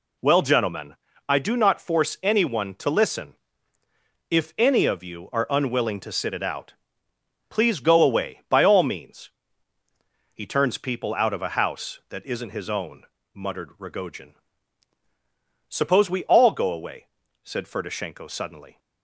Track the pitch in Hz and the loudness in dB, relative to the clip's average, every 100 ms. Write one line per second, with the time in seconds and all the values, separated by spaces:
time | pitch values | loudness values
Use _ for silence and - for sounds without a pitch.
0 | _ _ 135 175 127 135 98 82 73 - | _ _ 4 4 6 4 4 -4 -12 -20
1 | _ _ - 143 147 240 208 - - 165 | _ _ -2 0 0 2 2 2 -2 0
2 | 151 - 190 214 170 113 98 95 147 165 | 0 -2 0 2 2 -2 -4 -4 -2 2
3 | 214 - 73 _ _ _ _ _ _ _ | 0 -2 -12 _ _ _ _ _ _ _
4 | _ _ _ 165 156 - 247 254 139 95 | _ _ _ 0 0 0 2 4 2 0
5 | 90 85 90 117 117 143 135 123 117 101 | -6 -12 -6 -4 0 0 0 0 -2 -4
6 | 110 - 107 90 95 73 - _ _ _ | -6 -6 -4 -4 -6 -6 -12 _ _ _
7 | _ _ _ _ _ - 233 165 123 165 | _ _ _ _ _ 0 0 2 4 6
8 | 151 110 76 65 _ 131 175 202 143 92 | 6 2 -2 -12 _ 4 6 4 2 -4
9 | 67 - - _ _ _ _ _ _ _ | -10 -20 -20 _ _ _ _ _ _ _
10 | _ _ _ - 101 139 135 - - 120 | _ _ _ -14 -4 0 0 -2 -8 -6
11 | 107 95 110 95 92 - 98 71 - - | -6 -2 -2 -2 -4 -2 -2 -2 -12 -14
12 | _ 101 135 120 117 104 95 104 85 69 | _ -12 -8 -8 -6 -8 -4 -6 -6 -14
13 | _ _ _ 101 98 92 80 _ 92 98 | _ _ _ -8 -8 -6 -10 _ -10 -8
14 | 90 - 73 _ _ _ _ _ _ _ | -10 -12 -20 _ _ _ _ _ _ _
15 | _ _ _ _ _ _ _ - 147 190 | _ _ _ _ _ _ _ -6 2 4
16 | 180 185 - 202 247 127 95 85 82 65 | 4 -2 4 6 6 2 -2 -2 -8 -14
17 | _ _ _ _ - 104 90 101 85 - | _ _ _ _ -8 -8 -4 -6 -6 -8
18 | 85 - 78 - 87 80 71 _ _ _ | -10 -12 -14 -10 -10 -10 -20 _ _ _